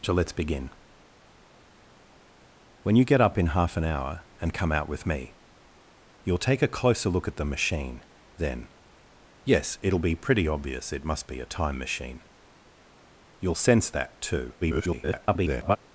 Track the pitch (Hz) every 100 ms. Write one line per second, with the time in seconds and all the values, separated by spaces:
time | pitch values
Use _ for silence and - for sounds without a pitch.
0 | - 90 82 - 78 71 65 - - -
1 | - - - - - - - - - -
2 | - - - - - - - - 101 113
3 | 127 139 107 - 85 90 85 - 80 76
4 | 67 85 - - 85 - 85 76 73 71
5 | - 73 62 - - - - - - -
6 | - - - 87 - 135 139 - 127 117
7 | 101 90 - - 73 69 - 82 65 62
8 | - - - - 76 62 - - - -
9 | - - - - - 95 - - 95 92
10 | 85 82 - 113 80 76 71 64 - 71
11 | 76 76 - 64 62 - 76 67 64 -
12 | 64 65 - - - - - - - -
13 | - - - - 92 82 - 113 - 71
14 | 65 - - 71 62 - 82 73 90 -
15 | - - - 98 82 65 - 104 -